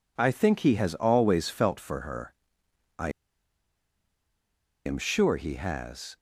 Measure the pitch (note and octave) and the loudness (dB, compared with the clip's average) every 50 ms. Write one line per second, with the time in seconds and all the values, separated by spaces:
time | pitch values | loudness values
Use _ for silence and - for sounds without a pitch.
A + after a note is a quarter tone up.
0 | _ _ _ - A#2 C3 A#2+ - - G#3+ G#3+ - - D3+ A2+ G2 G#2+ F2 D#2+ - | _ _ _ 0 0 0 2 4 4 4 4 4 4 2 4 4 0 -2 -2 0
1 | - A2+ A#2 B2 A#2 G#2+ F#2 E2+ D#2+ - - - A#2 G2 - - - - D#2 C2 | 2 4 4 6 6 4 4 2 2 -4 -2 0 0 0 0 -4 -8 -8 -8 -8
2 | C2 C#2+ B1+ A#1+ A#1+ - _ _ _ _ _ _ _ _ _ _ _ _ _ - | -8 -8 -10 -10 -10 -14 _ _ _ _ _ _ _ _ _ _ _ _ _ -8
3 | E2+ D#2 - _ _ _ _ _ _ _ _ _ _ _ _ _ _ _ _ _ | -6 -6 -6 _ _ _ _ _ _ _ _ _ _ _ _ _ _ _ _ _
4 | _ _ _ _ _ _ _ _ _ _ _ _ _ _ _ _ _ C#2 C#2+ C2+ | _ _ _ _ _ _ _ _ _ _ _ _ _ _ _ _ _ -6 -4 -4
5 | - - - - G#3 E3+ F#2 C#2 C2+ D2+ C#2 B1 F#2 F#2 D2+ C2 B1 A#1+ B1+ - | -4 -4 0 2 2 2 2 0 -2 -6 -6 -4 -6 -6 -6 -6 -8 -12 -14 -14
6 | - - - _ | -16 -16 -16 _